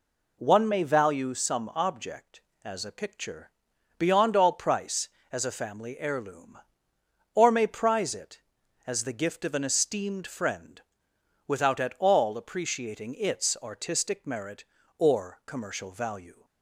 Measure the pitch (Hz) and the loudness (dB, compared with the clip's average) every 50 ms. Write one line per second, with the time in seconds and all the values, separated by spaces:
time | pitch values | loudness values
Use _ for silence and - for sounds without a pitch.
0 | _ _ _ _ _ _ _ _ 120 131 175 214 220 214 208 196 170 131 151 151 | _ _ _ _ _ _ _ _ 4 6 6 6 6 2 0 0 2 4 4 6
1 | 151 151 147 135 131 131 123 - - - 139 120 113 104 - 160 175 190 156 113 | 6 4 2 0 -4 -4 -4 -4 -2 -2 -2 -4 -4 -6 -4 -2 -2 -2 -2 -6
2 | - 95 73 67 _ _ _ - _ _ _ _ _ 107 98 90 98 104 _ - | -12 -12 -12 -14 _ _ _ -20 _ _ _ _ _ -12 -10 -10 -10 -12 _ -10
3 | 107 101 _ - - 110 80 78 - _ _ _ _ _ _ _ _ _ _ _ | -10 -10 _ -12 -12 -12 -12 -14 -18 _ _ _ _ _ _ _ _ _ _ _
4 | 165 175 190 196 220 226 202 202 185 175 - - - 165 135 101 90 - - - | 0 4 4 4 4 4 4 4 4 4 2 0 0 0 0 0 -2 -6 -6 -6
5 | - - _ _ _ _ - 127 117 127 113 - 123 107 101 107 110 120 135 - | -6 -8 _ _ _ _ -6 -4 -4 -4 -4 -6 -8 -8 -8 -10 -12 -12 -10 -6
6 | 160 147 143 131 110 95 87 82 - - - - _ _ _ _ _ _ _ _ | -4 -4 -4 -4 -6 -10 -16 -18 -20 -20 -20 -20 _ _ _ _ _ _ _ _
7 | _ _ _ _ _ _ _ 214 226 240 226 226 220 214 - - - 226 220 226 | _ _ _ _ _ _ _ 6 6 6 6 4 0 0 0 0 0 2 2 2
8 | 196 139 - 95 80 _ - _ _ _ _ _ _ _ _ _ _ - 123 117 | -2 -4 -6 -10 -12 _ -20 _ _ _ _ _ _ _ _ _ _ -6 -6 -4
9 | 113 131 120 107 156 165 - - - 160 143 143 139 131 - - - _ - 208 | -4 -6 -4 -2 -2 -2 -2 -4 -6 -4 -2 -2 -2 0 0 0 0 _ -2 -6
10 | 202 202 196 190 175 - - - 180 143 104 85 85 - - - _ _ _ _ | -4 -4 -6 -8 -10 -12 -8 -2 -2 -2 -2 -4 -12 -20 -20 -20 _ _ _ _
11 | _ _ _ _ _ _ _ _ _ - 139 131 143 135 131 135 127 123 - _ | _ _ _ _ _ _ _ _ _ -4 0 2 4 2 4 2 -2 -4 -2 _
12 | 185 190 202 160 120 107 107 117 - - - 185 170 - - - 123 110 107 - | 4 6 6 6 4 2 -2 -8 -10 -8 -8 -6 -4 -4 -6 -6 -6 -10 -10 -10
13 | 107 113 135 - 214 185 131 - - - - - - 113 104 _ - - 170 - | -10 -12 -8 -4 -2 -4 -2 -2 -2 -4 -4 -4 -8 -12 -10 _ -6 -4 -2 -2
14 | - - 196 - _ 143 127 107 98 101 104 - - _ _ _ _ _ _ _ | -2 -2 -6 -6 _ -6 -6 -6 -6 -10 -14 -16 -20 _ _ _ _ _ _ _
15 | 170 151 131 107 92 90 - _ _ - - 127 107 98 - - 104 95 92 101 | 6 6 6 4 0 -8 -16 _ _ -12 -10 -10 -10 -8 -10 -10 -10 -12 -8 -6
16 | 120 113 104 98 87 87 - _ _ _ _ _ | -6 -6 -6 -10 -14 -18 -20 _ _ _ _ _